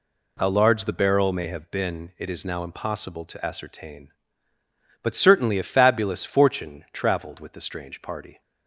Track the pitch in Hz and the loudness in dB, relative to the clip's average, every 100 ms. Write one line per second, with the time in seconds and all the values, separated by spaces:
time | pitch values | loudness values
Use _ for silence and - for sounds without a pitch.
0 | _ _ _ - 95 98 110 110 104 92 | _ _ _ -2 2 4 4 4 -2 0
1 | 98 98 98 90 87 85 78 95 92 82 | 2 4 2 0 -4 -8 -6 -4 -4 -6
2 | 85 _ 92 87 92 87 87 - 110 107 | -12 _ -8 -6 -4 -4 -6 -6 -6 -4
3 | - 85 82 - 82 - 78 - 80 73 | -6 -8 -14 -8 -8 -6 -12 -14 -16 -16
4 | 71 _ _ _ _ _ _ _ _ _ | -20 _ _ _ _ _ _ _ _ _
5 | 113 - 185 196 120 98 90 131 127 117 | -2 4 6 6 4 0 2 6 6 6
6 | 104 87 - - 143 - 80 73 - - | -2 -2 -2 4 4 2 -12 -14 -16 -4
7 | 117 92 - 71 78 85 - 82 69 - | 0 0 -4 -14 -16 -12 -10 -10 -14 -16
8 | - 80 76 - _ _ | -12 -12 -12 -20 _ _